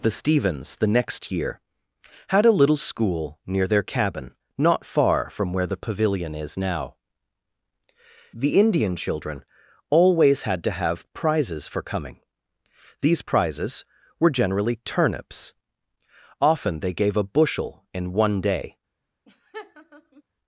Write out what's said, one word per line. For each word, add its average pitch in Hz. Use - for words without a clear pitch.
The 117
Stevens' 98
the 107
next 117
year 78
had 202
a 220
little 143
school 85
near 95
their 104
cabin 95
not 165
far 90
from 90
where 92
the 92
pavilion 98
is 76
now. 87
The 135
Indian 160
children 78
always 165
had 92
to 107
have 85
prizes 127
for -
coming. 71
These 165
prizes 87
were 165
generally 104
turnips. -
Often 135
they 90
gave 101
a 101
bushel -
in 90
one 101
day. 90